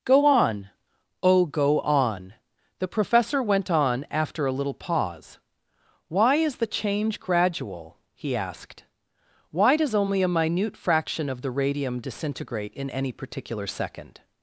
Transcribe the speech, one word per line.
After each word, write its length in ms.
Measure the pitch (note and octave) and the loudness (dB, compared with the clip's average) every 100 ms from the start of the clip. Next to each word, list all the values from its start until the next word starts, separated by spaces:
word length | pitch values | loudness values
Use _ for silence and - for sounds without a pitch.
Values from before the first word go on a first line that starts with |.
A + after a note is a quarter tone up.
Go 220 | - C4+ | 6 6
on! 440 | D4 C4 C#3 G#2 F#2+ _ _ _ _ _ | 6 4 4 0 -10 _ _ _ _ _
Oh, 240 | F#3 F#3 | 4 4
go 340 | E3+ D3+ C#3+ D3+ | 2 2 2 2
on!' 520 | - D3 B2 G2 F#2 - _ _ _ _ | 2 2 2 -2 -10 -20 _ _ _ _
The 80 | F#3 | -4
professor 560 | - - A#3 A3+ C#4 | -2 2 2 2 -2
went 260 | A3 G3 F#3+ | 2 0 2
on 360 | E3 C#3 B2 D3 | 2 2 0 -4
after 360 | D#3 D#3 - | -4 -4 -2
a 60 | C3+ | -2
little 220 | C3 C#3 | 0 -4
pause. 640 | C3 - E3 F#2+ E2 - - _ _ _ _ _ _ _ | -6 -4 -2 -2 -6 -18 -20 _ _ _ _ _ _ _
'Why 280 | F3 A#3 | 2 2
is 200 | D4 D#4+ | 4 0
the 120 | - A3 | -2 -4
change 520 | - G#3 G3+ G#3+ - | -2 -2 0 -2 -4
gradual?' 760 | - F3 F3+ E3+ A2+ F2 D#2+ - _ | 0 2 2 0 -8 -8 -12 -20 _
he 200 | _ D3 | _ -4
asked. 500 | A#2+ F#2 E2+ - - _ _ _ _ _ _ _ | -2 -2 -8 -18 -20 _ _ _ _ _ _ _
'Why 260 | D#3 A3 D4 | 0 2 2
does 180 | D4 | 2
only 280 | G#3 G3 G3 | 0 0 0
a 60 | F#3 | 2
minute 480 | F3 D#3+ E3+ A3 - | 2 0 0 -2 -4
fraction 520 | - D#3+ - - C#3+ | 0 0 -2 -6 -6
of 120 | B2+ | -4
the 100 | C3 | -4
radium 480 | B2+ C#3 C#3+ C3 B2 | -2 -2 -2 -4 -4
disintegrate 760 | A#2+ - D3+ C#3 C3+ A2+ G#2 | -8 -6 -8 -6 -6 -6 -6
in 140 | - C#3 | -8 -6
any 200 | A#2 C3+ | -4 -4
particular 560 | - C#3+ - - G#2+ G2+ | -6 -10 -10 -6 -6 -6
second? 540 | - F#2 - D2 - _ _ | -6 -6 -8 -16 -20 _ _